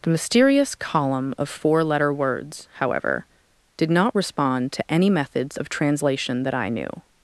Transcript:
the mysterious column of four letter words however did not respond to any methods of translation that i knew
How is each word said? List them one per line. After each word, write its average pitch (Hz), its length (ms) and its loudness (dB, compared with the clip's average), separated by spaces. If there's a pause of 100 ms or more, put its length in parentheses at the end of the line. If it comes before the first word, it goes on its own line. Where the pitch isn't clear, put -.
the - 60 0
mysterious 269 640 4
column 135 640 -2
of 143 100 -2
four 160 360 2
letter 147 280 2
words 139 640 -4
however - 520 -2 (500)
did 160 140 0
not 180 240 2
respond 135 560 -2
to - 200 -6
any 180 180 4
methods 143 480 -2
of 147 120 -6
translation 139 760 -2
that 135 100 -2
i 117 160 -2
knew 104 200 -4 (340)